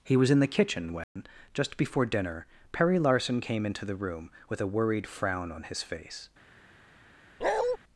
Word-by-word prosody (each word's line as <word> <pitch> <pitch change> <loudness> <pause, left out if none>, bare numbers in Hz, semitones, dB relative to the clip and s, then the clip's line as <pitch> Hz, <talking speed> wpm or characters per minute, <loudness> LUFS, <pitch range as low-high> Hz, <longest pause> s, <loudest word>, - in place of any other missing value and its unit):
He 130 - +4
was 130 +1 +6
in 145 - +8
the 140 - +6
kitchen 90 - +1
when, 85 0 -10 0.3
just - - -2
before 130 - +2
dinner, 90 -8 -3 0.2
Perry 175 +2 +4
Larson 125 -4 +3
came 110 -3 -2
into 100 -1 -5
the 100 -1 -4
room 85 -4 -7 0.2
with - - -5
a 100 - 0
worried 110 0 0
frown 90 -4 -3
on 80 0 -12
his - - -5
face. - - -11
105 Hz, 165 wpm, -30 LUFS, 90-130 Hz, 0.3 s, in